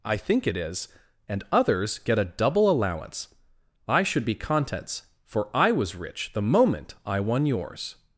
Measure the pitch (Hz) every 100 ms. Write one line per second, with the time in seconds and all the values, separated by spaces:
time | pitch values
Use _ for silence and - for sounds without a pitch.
0 | 107 107 - 240 160 90 80 90 - -
1 | _ _ - 98 - 220 247 92 107 -
2 | - 110 92 - 113 185 208 147 98 82
3 | - - - _ _ _ _ _ - 139
4 | 190 147 107 104 - 156 139 82 - -
5 | _ _ _ 110 - 131 196 208 95 87
6 | 85 - - 110 104 185 247 85 65 -
7 | - 98 104 123 147 113 80 - - -
8 | _